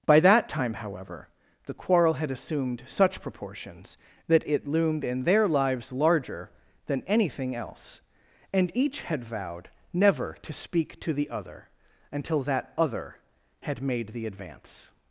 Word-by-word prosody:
By 150 Hz, 0 st, +9 dB
that 200 Hz, +7 st, +7 dB
time, 125 Hz, -7 st, -2 dB
however, 95 Hz, -5 st, -10 dB, 0.4 s
the -, -, -7 dB
quarrel 170 Hz, -3 st, +4 dB
had 155 Hz, -3 st, -3 dB
assumed 130 Hz, -2 st, -3 dB
such 190 Hz, +8 st, +2 dB
proportions -, -, -11 dB, 0.3 s
that 165 Hz, -2 st, +5 dB
it 145 Hz, -1 st, 0 dB
loomed 155 Hz, 0 st, +1 dB
in 125 Hz, +1 st, -2 dB
their 210 Hz, +6 st, +5 dB
lives 135 Hz, -7 st, +1 dB
larger 155 Hz, +2 st, +1 dB, 0.4 s
than 135 Hz, -2 st, -1 dB
anything 155 Hz, -, +1 dB
else; 120 Hz, -, -8 dB, 0.5 s
and 185 Hz, -2 st, +2 dB
each 275 Hz, +3 st, +1 dB
had 155 Hz, -7 st, -4 dB
vowed 95 Hz, -7 st, -8 dB, 0.2 s
never 195 Hz, +2 st, +3 dB
to 155 Hz, -, -8 dB
speak 165 Hz, +1 st, -2 dB
to 160 Hz, -, -1 dB
the 145 Hz, 0 st, -2 dB
other -, -, -9 dB, 0.4 s
until 145 Hz, 0 st, -1 dB
that 135 Hz, -1 st, -2 dB
other 160 Hz, -8 st, -1 dB, 0.4 s
had 115 Hz, -, -5 dB
made 120 Hz, -5 st, -2 dB
the 115 Hz, 0 st, -7 dB
advance. 100 Hz, -3 st, -11 dB
145 Hz, 145 wpm, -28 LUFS, 125-165 Hz, 0.5 s, By